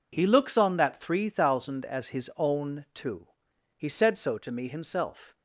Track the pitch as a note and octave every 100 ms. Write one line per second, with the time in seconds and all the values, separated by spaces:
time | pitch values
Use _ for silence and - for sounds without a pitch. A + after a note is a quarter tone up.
0 | _ - F#3 B3+ C#4 A#3 G3+ F3 C#3+ -
1 | - F3+ G#3+ - D3+ C3 - C3+ B2 C3
2 | B2 C3+ A#2+ - D3 D3 C#3+ C#3+ C#3+ -
3 | C3+ F2+ - _ _ _ _ _ D3 -
4 | A3 - C#3+ A2+ - A#2+ B2+ D3+ D#3+ F#3
5 | C#3+ - - _